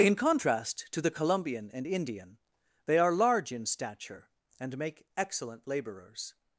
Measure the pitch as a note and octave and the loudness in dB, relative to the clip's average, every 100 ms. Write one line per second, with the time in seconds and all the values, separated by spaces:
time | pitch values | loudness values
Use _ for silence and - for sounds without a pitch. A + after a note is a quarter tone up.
0 | G3+ G3+ C#4+ D#4+ C#3+ A2+ A2+ - - - | 4 6 4 4 2 0 -2 -10 -8 -2
1 | D#3+ D#3+ D#3 F#3+ D#3+ A#2 G#2+ B2+ C#3 F#3 | -2 0 2 2 0 -6 -6 -8 -4 -2
2 | C#3 G2+ F2+ A2 _ _ _ _ - D#3+ | -2 -6 -10 -20 _ _ _ _ 2 4
3 | F3 F3 A#3 A#3 C#3 A#2+ A2 - A#2 G#2+ | 6 4 4 4 -2 -6 -6 -4 -6 -10
4 | - F#2 _ _ _ _ C3 C3 D#3 D3+ | -16 -16 _ _ _ _ -8 -4 -6 -8
5 | _ - G3 - B2 A2+ C3 C#3+ A2+ F#2+ | _ -4 -4 -4 -8 -10 -4 -4 -4 -12
6 | F#2 A2 - _ _ | -16 -14 -14 _ _